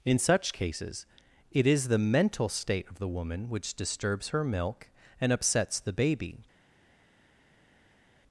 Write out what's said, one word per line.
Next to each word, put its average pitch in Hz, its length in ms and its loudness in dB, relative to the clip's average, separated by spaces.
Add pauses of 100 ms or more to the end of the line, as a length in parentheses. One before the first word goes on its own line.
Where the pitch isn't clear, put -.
In 127 140 4
such - 360 2
cases - 520 -6 (460)
it 131 160 4
is 139 220 4
the 113 80 6
mental 113 520 2
state - 400 -2
of 87 80 -16
the 98 120 -4
woman 87 400 -4
which 110 260 -6
disturbs 101 540 -4
her 151 140 0
milk 101 440 -2 (320)
and 127 120 0
upsets - 480 0
the 101 140 -4
baby. 117 480 -2 (1900)